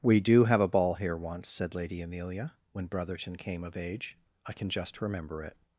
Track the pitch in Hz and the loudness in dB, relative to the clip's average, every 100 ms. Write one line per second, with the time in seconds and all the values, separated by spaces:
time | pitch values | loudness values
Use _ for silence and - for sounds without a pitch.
0 | 123 110 101 120 117 113 95 95 90 85 | 6 6 8 8 8 6 4 4 2 0
1 | 95 82 82 87 - - 90 90 85 87 | -4 -4 -6 -8 -6 -4 -4 -4 -6 -8
2 | 85 87 90 92 151 _ _ 101 90 - | -8 -8 -8 -8 -8 _ _ -10 -6 -4
3 | 87 90 - 87 101 87 87 90 87 107 | -4 -8 -8 -10 -8 -8 -8 -8 -8 -8
4 | - - _ _ - - 98 95 87 - | -10 -16 _ _ -14 -8 -6 -4 -6 -6
5 | 110 95 78 78 78 _ _ | -6 -6 -6 -8 -10 _ _